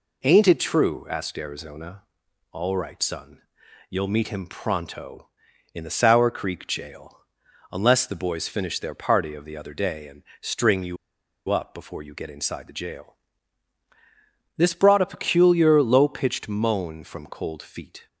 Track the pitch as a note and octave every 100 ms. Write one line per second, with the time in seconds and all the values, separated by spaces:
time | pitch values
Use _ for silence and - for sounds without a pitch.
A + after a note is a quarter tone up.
0 | _ _ B2+ F#3+ G3+ E3+ - E3+ G#2 D#2
1 | D2+ D#2+ - - D2 D2 D#2+ D2+ E2 G2+
2 | _ _ _ _ _ E2 F2+ F#2+ D2+ -
3 | - D2 C#2 C#2+ _ _ _ - _ F2+
4 | G2 G#2+ A2 G2 F#2 - A#2 F#2 E2+ -
5 | C2+ C2+ _ _ _ _ _ E2+ D#2+ -
6 | A#2 A#2 A#2+ - F#2+ F2 - - D2 -
7 | - _ _ _ _ _ _ G2 A2 B2+
8 | - F2 F2+ E2 - G#2+ F2+ - D#2+ D2
9 | - A2 E2 D2+ D2+ D2+ D2+ D2+ G2 D#2
10 | D2 C#2+ _ - - - A#2 F#2+ F2+ F2
11 | _ _ _ _ F#2+ G2 - - - E2+
12 | D2 D2 D2+ D2 - D2 C2+ C#2+ F2 C#2+
13 | - _ _ _ _ _ _ _ _ _
14 | _ _ _ _ _ - F3 - G3+ G3+
15 | F#3 - - F3 F3+ F3 D#3 D3+ A#2+ B2+
16 | C#3+ - C3 - - G#2 A2+ G#2 F2 D#2+
17 | D#2+ - D2+ - F2 D#2+ - - D2+ -
18 | _ _